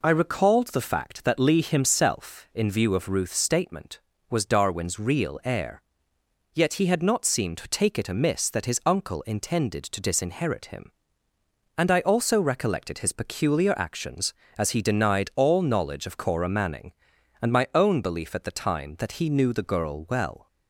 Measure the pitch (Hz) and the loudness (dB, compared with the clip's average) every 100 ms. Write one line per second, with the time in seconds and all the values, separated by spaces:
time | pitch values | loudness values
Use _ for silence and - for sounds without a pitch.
0 | 165 160 165 - 196 226 247 131 - 78 | 4 2 2 2 4 4 2 -4 -2 -4
1 | - - - - 131 165 156 147 131 - | -4 -4 -2 2 4 4 2 0 2 2
2 | 131 - - - - - 110 98 110 92 | 2 0 -12 -20 -12 -2 0 2 2 2
3 | 95 95 92 - - 165 - 78 - - | 0 -2 0 -2 0 0 -2 -10 -14 -20
4 | _ _ _ 113 98 107 98 85 85 87 | _ _ _ -2 2 2 2 0 -6 -4
5 | 107 147 80 69 123 120 64 - _ _ | -2 0 -2 -4 -4 -4 -4 -10 _ _
6 | _ _ _ _ _ - 160 - 185 175 | _ _ _ _ _ 0 0 2 0 2
7 | 185 - - - 92 82 - - 208 - | 0 0 0 -2 -2 -6 -8 0 0 0
8 | 101 95 156 - - 113 123 120 160 190 | -4 0 0 0 -2 -2 -2 0 2 0
9 | - 80 - 107 - 170 127 76 - - | -2 -8 -4 -6 -2 -2 -2 -4 -10 -6
10 | 98 - 90 - 170 - - - - _ | -2 -2 -4 -4 -4 -4 -8 -16 -16 _
11 | _ _ _ _ _ _ _ - 175 180 | _ _ _ _ _ _ _ -2 4 4
12 | - 226 - 220 156 127 120 87 - - | 4 2 4 2 2 0 -2 -2 -4 -4
13 | - - - - 151 151 196 - 87 - | -4 -4 -10 0 2 4 2 0 -4 -6
14 | - - - _ _ - 104 120 110 104 | -10 -6 -6 _ _ -2 0 2 2 2
15 | 107 98 98 - 139 180 165 107 73 73 | 2 2 -2 2 4 4 2 0 0 -6
16 | 95 - - 82 87 104 92 69 - _ | -10 -6 -2 0 0 0 -2 -4 -14 _
17 | _ _ _ _ 117 123 127 156 208 170 | _ _ _ _ 2 2 2 4 4 2
18 | 90 85 80 90 - - - 80 71 80 | -2 -4 -6 -6 -6 -6 -4 -4 -6 -8
19 | 113 - 165 139 131 110 98 92 78 76 | -8 -4 0 2 2 0 -2 -2 -2 -6
20 | 80 127 82 50 _ _ | -4 -4 -4 -8 _ _